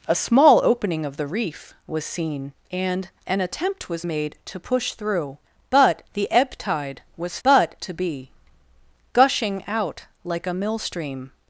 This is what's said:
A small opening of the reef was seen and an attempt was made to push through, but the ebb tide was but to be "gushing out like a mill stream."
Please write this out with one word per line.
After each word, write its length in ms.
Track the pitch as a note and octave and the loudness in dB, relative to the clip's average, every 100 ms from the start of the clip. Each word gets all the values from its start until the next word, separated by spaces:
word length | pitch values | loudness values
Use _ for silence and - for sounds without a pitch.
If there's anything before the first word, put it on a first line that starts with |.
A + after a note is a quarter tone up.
| - | -2
A 80 | |
small 460 | E3+ - A#3 D4+ G#3+ | -2 2 6 8 8
opening 420 | A2+ A#3+ G3 D#3+ | 6 2 0 -2
of 120 | D3+ C#3+ | -4 -4
the 100 | C#3+ | -4
reef 460 | G3 G#3 - - _ | -4 -4 -6 -20 _
was 200 | - D#3 | -8 -6
seen 480 | D3+ - D#3+ C#3+ C#3 _ _ | -6 -6 -4 -4 -8 _ _
and 380 | F#3 F#3 F#3 F#3 _ - | -4 -2 -4 -6 _ -4
an 140 | G3 | -2
attempt 480 | F3+ - F#4 F#4+ - | -2 -4 -4 -4 -6
was 160 | E3+ | -6
made 340 | F3 D#3 D3+ - - | -4 -4 -4 -8 -16
to 120 | F3+ | -16
push 340 | - B3 - | -4 -2 -2
through, 460 | - G#3+ F#3+ C#3+ C#3+ _ _ _ | -8 -4 -4 -4 -12 _ _ _
but 320 | C#4 A#3 D#3 _ | 4 4 4 _
the 180 | - G3+ | -4 2
ebb 260 | A#3+ C4+ - | 2 2 -4
tide 460 | - D#3+ C#3+ C#3 _ - | -4 -4 -4 -10 _ -8
was 220 | E3+ - | -8 -2
but 320 | C4 C4+ E3 - | 4 6 4 -4
to 120 | - | -12
be 380 | E3+ F#3 C#3 B2+ _ _ _ _ _ _ _ _ | -4 -4 -4 -12 _ _ _ _ _ _ _ _
"gushing 520 | - C4 - G#3+ G3 - | 4 4 4 -4 -4 -4
out 400 | A3 F3 - - _ | -4 -4 -6 -20 _
like 220 | F3 E3+ F#3 | -6 -6 -4
a 80 | |
mill 240 | F3+ G#3 A3 | -2 -2 -4
stream." 520 | - F3+ D3 C3+ C3 _ | -6 -6 -6 -8 -10 _